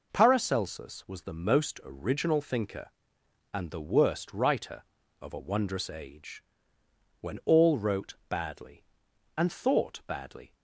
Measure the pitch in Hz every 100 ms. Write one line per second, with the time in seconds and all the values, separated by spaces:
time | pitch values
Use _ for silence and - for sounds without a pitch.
0 | _ - 233 262 - 123 95 - 62 -
1 | - 95 - 82 92 135 151 - - 67
2 | 87 143 170 151 - 123 104 - - _
3 | _ _ _ _ _ 101 85 85 78 120
4 | 127 78 - 98 127 135 - - _ _
5 | _ _ 73 73 73 104 98 92 - 78
6 | 69 76 - - _ _ _ _ _ _
7 | _ _ 85 85 - 160 165 139 104 98
8 | - - _ 87 82 76 65 71 _ _
9 | _ _ _ - 170 - 254 285 - -
10 | - 73 65 65 60 _